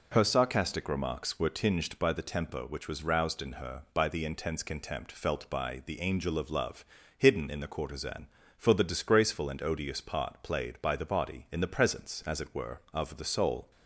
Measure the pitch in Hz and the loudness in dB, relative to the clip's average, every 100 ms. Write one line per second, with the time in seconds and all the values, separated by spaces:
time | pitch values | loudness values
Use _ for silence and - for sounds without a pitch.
0 | _ - 104 127 123 113 90 80 - 71 | _ 4 6 4 4 2 0 -2 -2 -2
1 | 65 62 - - 80 - 107 87 - - | -2 -4 -8 0 0 2 2 2 -2 0
2 | 85 82 - 87 80 65 64 73 - 73 | 0 0 -2 -4 -2 -6 -6 -8 -6 -4
3 | 78 80 80 - 69 64 64 65 - 82 | 2 2 2 -2 -8 -8 -8 -10 -2 2
4 | 78 82 78 78 85 78 - 76 - 65 | 2 2 -2 -2 -4 -4 -6 -8 -6 -8
5 | - - 85 73 - 69 62 65 71 78 | -8 -4 -2 -2 -2 -4 -4 -8 -8 -4
6 | 90 95 90 78 71 76 62 - - - | 0 0 0 -2 0 -2 -2 -8 -20 -20
7 | - _ 135 98 69 73 71 - 73 69 | -20 _ 6 6 -4 -4 -6 -4 -6 -6
8 | 67 - - _ - _ - 101 87 - | -8 -8 -14 _ -20 _ 4 6 4 0
9 | - 110 107 - 71 67 73 78 71 67 | 6 6 6 0 -6 -2 -2 -2 -4 -8
10 | - 78 64 - - 76 60 - 78 73 | -6 -4 -4 -8 -4 -2 -2 -4 -2 -2
11 | 78 95 71 64 - 82 90 - 120 - | 0 0 -2 -6 -8 -4 -2 2 2 2
12 | - - - 78 - - 60 62 _ 78 | -10 -10 -6 -6 -4 -6 -6 -10 _ -4
13 | 73 69 78 - 85 60 - _ | -4 -6 -4 2 2 0 -8 _